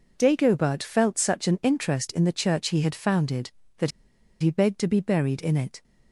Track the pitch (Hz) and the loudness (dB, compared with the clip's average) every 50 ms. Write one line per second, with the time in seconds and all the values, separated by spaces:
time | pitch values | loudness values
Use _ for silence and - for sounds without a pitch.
0 | _ _ _ _ 247 262 302 - 294 247 202 147 160 143 139 151 - - - 226 | _ _ _ _ 2 2 4 4 4 2 4 4 2 0 0 -4 -8 -2 0 2
1 | 226 220 - - - - 185 - - 180 175 - - 254 285 285 - - 143 131 | 2 2 0 -2 -2 -2 -2 -2 0 0 0 0 2 0 0 0 -2 -2 -2 -2
2 | - - - - 170 175 170 - - 190 165 147 - - 175 156 151 160 151 - | -4 -6 -2 0 0 0 0 0 0 0 0 0 -2 -2 -2 0 0 0 -2 -2
3 | - 202 196 180 156 131 135 127 123 - _ - - - _ _ 170 151 - _ | -2 0 0 0 0 0 -2 -6 -6 -10 _ -20 -20 -20 _ _ -4 -4 -4 _
4 | _ _ _ _ _ _ _ _ 160 165 156 - 196 208 202 - 208 175 208 202 | _ _ _ _ _ _ _ _ -2 0 2 2 0 0 2 -2 -2 0 0 0
5 | 185 - 196 165 143 135 135 - - 165 156 147 127 - - - _ _ _ _ | 0 0 0 0 0 0 -2 -4 -2 -2 0 0 -2 -4 -10 -18 _ _ _ _
6 | _ _ | _ _